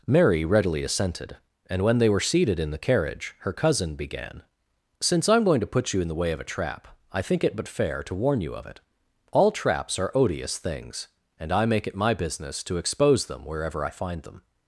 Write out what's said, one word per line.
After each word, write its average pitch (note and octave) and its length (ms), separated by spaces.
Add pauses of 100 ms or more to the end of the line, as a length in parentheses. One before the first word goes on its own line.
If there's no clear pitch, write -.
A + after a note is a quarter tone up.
Mary A#2+ 360
readily E2+ 400
assented; - 540 (300)
and F#2 160
when A#2 160
they A2+ 100
were G2+ 100
seated C#3 400
in D#2 120
the D2+ 80
carriage, - 640
her G2 120
cousin G2 420
began C#2 460 (580)
"Since F3 300
I G#3+ 60
am A#3 80
going E3+ 160
to F#2+ 80
put - 260
you F#2+ 80
in E2+ 60
the D#2+ 80
way E2+ 160
of D#2 80
a - 100
trap, - 380 (240)
I F#2+ 100
think F3 220
it - 120
but G#2 120
fair D2+ 360
to - 120
warn B2 260
you C2 140
of - 100
it. - 140 (520)
All F#3+ 200
traps F#2 480
are F#2 160
odious F2 420
things, B1 500 (320)
and D#2+ 120
I G#2+ 160
make A2 180
it - 80
my G#2+ 220
business D2+ 480
to F2+ 140
expose C#3+ 500
them C2+ 180
wherever D#2 400
I C#2+ 60
find F2 340
them. - 200 (240)